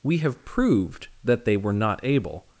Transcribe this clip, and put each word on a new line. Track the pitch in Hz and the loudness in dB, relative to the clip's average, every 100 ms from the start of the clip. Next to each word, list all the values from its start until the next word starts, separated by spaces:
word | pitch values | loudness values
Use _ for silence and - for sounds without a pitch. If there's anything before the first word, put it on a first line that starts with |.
We | 139 165 | 0 0
have | 156 123 | 0 -4
proved | - - 254 113 87 - - - | -6 0 2 2 0 -8 -18 -6
that | 123 120 | 0 0
they | 113 101 | 2 0
were | 101 | 0
not | 101 110 101 | 0 0 -2
able. | 131 139 87 76 - _ | 0 0 -2 -10 -16 _